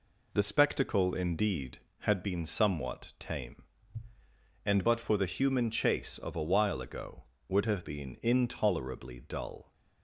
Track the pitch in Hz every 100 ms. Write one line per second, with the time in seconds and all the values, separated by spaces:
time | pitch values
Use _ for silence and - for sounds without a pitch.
0 | _ _ _ - - - 147 - 127 101
1 | 92 87 87 85 107 85 65 - _ _
2 | - 101 95 90 82 - 107 85 64 55
3 | - _ - 78 64 - - _ _ -
4 | - - _ _ _ _ 104 101 98 113
5 | - 104 92 - 135 131 117 - 123 78
6 | - - 85 82 78 98 104 73 62 64
7 | 50 - - _ - 98 110 98 78 73
8 | 67 62 113 127 120 - 107 85 65 62
9 | 64 62 64 73 58 50 - _ _ _